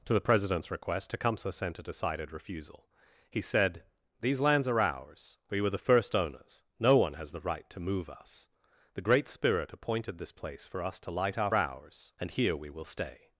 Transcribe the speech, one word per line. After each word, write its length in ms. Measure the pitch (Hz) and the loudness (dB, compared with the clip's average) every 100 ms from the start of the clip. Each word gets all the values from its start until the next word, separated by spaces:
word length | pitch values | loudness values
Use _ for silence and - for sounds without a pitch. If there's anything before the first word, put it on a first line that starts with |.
To 80 | - | 2
the 80 | 107 | 2
President's 500 | - 110 98 87 - | 6 4 4 -2 -2
request 400 | 87 - 87 - | -6 -2 -4 -4
Tecumseh 400 | - 117 110 101 | -2 -2 -2 -4
sent 280 | - 92 85 | -4 -6 -6
a 40 | |
decided 480 | 85 - 87 78 76 | -8 -4 -2 -4 -6
refusal. 560 | 78 - 82 73 76 _ _ _ _ _ | -10 -8 -10 -10 -18 _ _ _ _ _
He 120 | 110 | -4
said: 420 | - 113 98 82 - _ _ _ | 0 2 2 0 -18 _ _ _
"These 200 | 123 135 | -2 2
lands 280 | 147 147 127 | 4 4 4
are 120 | 117 | 2
ours; 580 | 98 65 69 - - - _ | 2 0 -12 -18 -18 -20 _
we 120 | 101 | 0
were 80 | 101 | 0
the 180 | 95 - | 0 4
first 280 | 123 - | 4 6
owners; 480 | 104 82 69 - - _ _ | 0 0 -4 -18 -20 _ _
no 180 | 117 135 | 6 6
one 160 | 85 | 6
has 180 | 73 76 | -2 -8
the 160 | 80 87 | -4 -4
right 220 | 78 - | -4 -6
to 100 | - | -6
move 300 | 87 98 80 | -2 -2 -4
us. 380 | 67 - - - _ _ _ _ | -12 -14 -16 -16 _ _ _ _
The 120 | - 92 | -6 2
Great 200 | 127 - | 2 2
Spirit 440 | - 131 92 76 | -2 2 2 -2
appointed 460 | - - 113 110 87 | -8 -4 -2 -4 -8
this 140 | 85 | -10
place 340 | - 78 69 | -8 -10 -10
for 180 | - 95 | -8 -6
us 160 | 90 - | -6 -6
to 100 | - | -6
light 260 | 87 98 98 | -2 -2 0
our 140 | 104 | 2
ours 580 | 107 76 65 73 - - _ | 2 2 -4 -16 -18 -18 _
and 120 | 175 | -6
here 240 | - 110 | 0 0
we 140 | 76 73 | 0 -6
will 160 | 73 | -10
stay." 440 | 80 - 73 62 _ | -8 -6 -8 -8 _